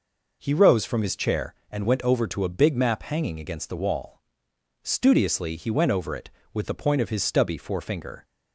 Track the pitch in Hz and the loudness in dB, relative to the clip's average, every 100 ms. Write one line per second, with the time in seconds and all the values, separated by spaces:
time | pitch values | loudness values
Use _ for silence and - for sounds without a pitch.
0 | _ _ _ _ - 147 190 117 - 117 | _ _ _ _ -4 6 8 6 2 0
1 | 101 - - 82 65 _ _ 104 104 131 | 0 -2 -2 -2 -4 _ _ -4 0 0
2 | 123 123 110 - 92 90 156 127 127 110 | 2 0 0 -2 -4 2 2 4 0 -2
3 | - 156 135 80 78 80 - 87 98 76 | -4 -4 -4 -6 -8 -8 -6 -4 -2 -4
4 | - _ _ _ _ _ _ _ - - | -6 _ _ _ _ _ _ _ -8 2
5 | 262 196 95 - 85 82 113 113 165 98 | 4 4 2 -2 -4 -4 -4 0 0 0
6 | 80 69 - _ _ 110 - - 143 143 | -2 -8 -10 _ _ -6 -6 -2 0 0
7 | 110 107 - 143 107 80 - 95 - 92 | 0 -2 0 0 0 -2 -4 -6 -4 -8
8 | 71 53 _ _ _ | -8 -16 _ _ _